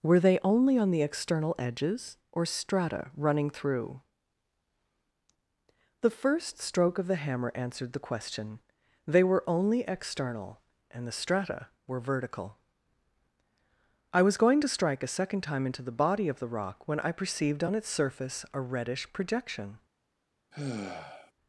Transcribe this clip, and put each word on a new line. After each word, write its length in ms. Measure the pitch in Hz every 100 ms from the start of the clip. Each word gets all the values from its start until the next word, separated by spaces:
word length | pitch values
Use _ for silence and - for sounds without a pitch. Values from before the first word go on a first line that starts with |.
Were 160 | 160 175
they 200 | 185 185
only 360 | 190 226 262 254
on 100 | 202
the 140 | 170
external 500 | 151 - - 160 156 -
edges 580 | 123 120 151 233 - - _
or 120 | 170
strata 680 | 170 - - 190 165 - -
running 360 | 143 151 147 147
through? 500 | - 143 127 113 131 _ _ _ _ _ _ _ _ _ _ _ _ _ _ _ _ _ _ _ _
The 80 | 226
first 500 | - 262 320 - -
stroke 380 | - - 175 180
of 80 | 175
the 140 | 180
hammer 320 | 143 127 120
answered 380 | - 123 - 123
the 140 | 135 -
question: 540 | 113 - - 107 107 _ _ _ _ -
they 180 | 165
were 200 | 185 190 -
only 360 | 170 196 240
external, 800 | 226 185 - - 131 113 95 110 _ _ _
and 160 | 120 120
the 60 |
strata 560 | - - 185 185 - - _ -
were 140 | 127
vertical. 560 | 120 131 123 - 92 - _ _ _ _ _ _ _ _ _ _ _ _ _ _ _
I 80 | 180
was 160 | 190 196
going 240 | 226 294
to 60 | 285
strike 340 | - 165 135
a 140 | 135 -
second 240 | - 202
time 240 | 147 143 131
into 160 | 127
the 180 | 123 117
body 300 | 151 202 180
of 100 | 131
the 80 | 120
rock 400 | 117 95 - -
when 120 | 147
I 100 | 156
perceived 500 | 170 190 - 147 147
on 120 | 170
its 160 | 214 -
surface 560 | - 139 - 131 - -
a 60 | 139
reddish 500 | 127 127 120 123 -
projection. 680 | - 185 233 - - 101 107 _ _ _ _ _ _ _ - 143 113 95 87 - - - _